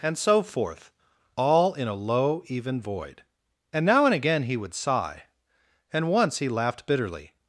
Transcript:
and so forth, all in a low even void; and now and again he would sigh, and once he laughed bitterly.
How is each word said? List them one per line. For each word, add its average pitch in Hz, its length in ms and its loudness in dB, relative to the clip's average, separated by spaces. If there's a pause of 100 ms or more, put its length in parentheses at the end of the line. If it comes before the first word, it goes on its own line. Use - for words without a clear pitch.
and 160 160 -4
so 214 240 4
forth, 110 500 -6 (460)
all 165 360 4
in 139 140 -4
a 107 60 -2
low 123 540 0
even 127 340 -4
void; 92 420 -10 (480)
and 156 140 -2
now 254 200 4
and 262 80 4
again 151 300 0
he 123 140 -2
would 98 160 -6
sigh, 95 500 -2 (680)
and 165 180 -2
once 202 280 2
he 143 100 -2
laughed 117 380 -2
bitterly. 95 460 -2 (160)